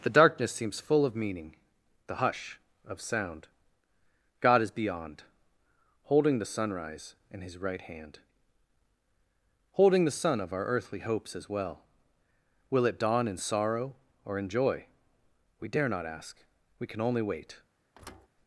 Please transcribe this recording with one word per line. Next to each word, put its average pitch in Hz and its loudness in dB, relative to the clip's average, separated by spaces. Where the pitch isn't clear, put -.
The 147 2
darkness 147 6
seems - -6
full 151 4
of 113 -4
meaning; 92 -6
the 90 -4
hush, - -4
of 101 -10
sound. 87 -6
God 123 6
is 104 -2
beyond, 85 -6
holding 147 4
the 98 -2
sunrise 87 -8
in 98 -14
his 90 -14
right 92 -6
hand, 78 -16
holding 185 6
the 139 -2
sun 143 0
of 92 -6
our 95 -4
earthly 110 -4
hopes 104 -4
as 85 -12
well, 98 -6
will 127 2
it 101 0
dawn 117 2
in 92 -4
sorrow 113 -2
or 101 -4
in 98 -4
joy? 110 0
We 113 -10
dare 139 0
not 87 -4
ask, 80 -14
we 123 -8
can 107 -8
only 120 0
wait. 90 -8